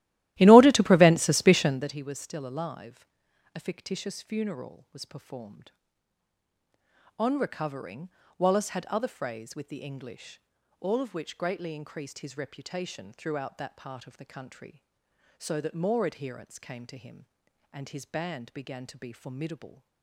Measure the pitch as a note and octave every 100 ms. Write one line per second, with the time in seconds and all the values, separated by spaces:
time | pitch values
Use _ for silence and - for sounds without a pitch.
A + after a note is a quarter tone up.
0 | _ _ _ - F#3+ A3+ C#4 - G3 F3+
1 | E3+ E3 - D3 - F3 D3+ C3 C#3+ D3
2 | C#3 C#3 - D#3+ C3 C3+ E3 A#2 A2+ A#2+
3 | _ _ _ _ _ E3 - - - F#3
4 | G3+ - - A3 G#3+ C3+ B2 - _ C#3+
5 | - D3 _ C3 G#2+ - - _ _ _
6 | _ _ _ _ _ _ _ _ _ _
7 | _ - A#3 C#4+ G3 - D#3 C3+ F2 A2+
8 | F3+ _ _ _ F3+ G3+ G3+ F#3 - G#3
9 | B3+ - C3 A2+ A#2 D#3 C#3 C#3 C#3+ C3+
10 | B2+ - - - _ _ _ _ F3+ A#3+
11 | C4 E3+ D3 - F3 F#3 E3+ D3+ D3+ E3
12 | C#3+ - D3 C#3+ C3+ - - F#3 F3+ -
13 | G2+ - E3 D3 C3 - C#3 - C#3+ B2+
14 | C3 - C#3 C#3 B2+ - - - _ _
15 | _ _ _ _ - D#3 D3+ E3+ F#3 A#3
16 | F3 - C3+ A#2+ - - - A#2+ A#2+ C3
17 | A#2+ - C3 _ _ _ _ C#3+ C#3 C#3+
18 | - D#3 F3 D3 A#2 D3 B2+ C3 B2+ B2+
19 | B2+ A2+ C3 B2+ D#3+ D#3+ - C3+ _ _